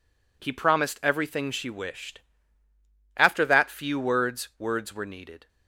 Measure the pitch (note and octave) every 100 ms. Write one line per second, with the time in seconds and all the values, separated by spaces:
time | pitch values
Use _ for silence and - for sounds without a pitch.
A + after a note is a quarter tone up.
0 | _ _ _ _ C#3+ C3 D#3+ D#3 D3 -
1 | C#3+ D3 D3+ D3+ C#3 C3 B2+ G2+ F#2 -
2 | - - _ _ _ _ _ _ _ _
3 | _ - E3 - C#3+ C#3 D3 - C#3+ C#3+
4 | B2+ B2 B2 B2 - _ A2 A2+ G#2+ G2
5 | G2+ F#2 F2+ E2+ _ _